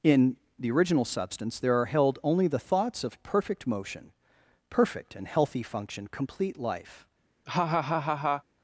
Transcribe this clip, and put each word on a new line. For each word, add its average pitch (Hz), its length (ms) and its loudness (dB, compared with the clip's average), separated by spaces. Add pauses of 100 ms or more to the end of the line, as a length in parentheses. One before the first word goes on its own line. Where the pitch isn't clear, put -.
In 131 340 6 (200)
the 123 140 -4
Original 160 340 2
Substance - 540 -6
there 123 220 2
are 120 60 2
held 139 380 2
only 175 240 2
the 139 120 0
thoughts 202 440 -2
of - 200 -8
perfect - 440 -2
motion; 101 460 -6 (560)
perfect - 460 0
and 95 120 -10
healthy 143 360 0
function; 104 440 -8
complete 185 500 -6
life. 104 520 -8 (1600)